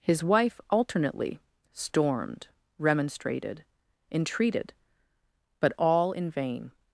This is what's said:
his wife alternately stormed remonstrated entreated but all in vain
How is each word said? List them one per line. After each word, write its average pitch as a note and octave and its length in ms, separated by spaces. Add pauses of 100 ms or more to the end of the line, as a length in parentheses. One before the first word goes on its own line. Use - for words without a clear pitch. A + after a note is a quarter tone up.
his D#3+ 220
wife A3 360 (100)
alternately G3 680 (320)
stormed - 760 (320)
remonstrated D3 840 (480)
entreated - 640 (840)
but - 180
all E3+ 340
in F3+ 200
vain B2+ 420 (220)